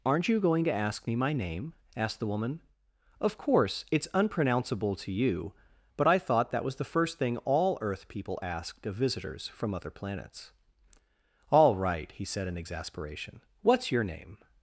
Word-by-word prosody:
"Aren't 145 +7 +3
you 225 -1 +4
going 165 -4 +4
to 165 - +2
ask 105 +1 -2
me 115 - -1
my 130 +4 +1
name?" 130 - -4 0.2
asked 110 -1 -2
the 115 - -3
woman. 115 +9 -3 0.6
"Of 215 0 0
course, 275 -4 +3
it's 155 +1 +2
unpronounceable 125 - +2
to 95 - -8
you, 125 +7 0 0.4
but 145 - +3
I 175 - +8
thought 120 -9 +2
that - - -2
was 135 0 -4
the 145 - -6
first 165 0 +1
thing 120 -3 0
all 155 +10 +2
Earth 100 -3 -4
people 100 - -7
asked 90 +3 -7
of 105 - -4
visitors 130 +3 -2
from - - -4
other - - -8
planets." 100 -2 -10 1.0
"All 150 -5 +9
right," 90 -5 -2
he - - -9
said 100 -1 -4
in 90 -1 -5
exasperation. 75 -2 -9 0.2
"What's 245 0 +5
your 120 -3 +2
name?" 85 -6 -10
125 Hz, 175 wpm, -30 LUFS, 100-160 Hz, 1.0 s, All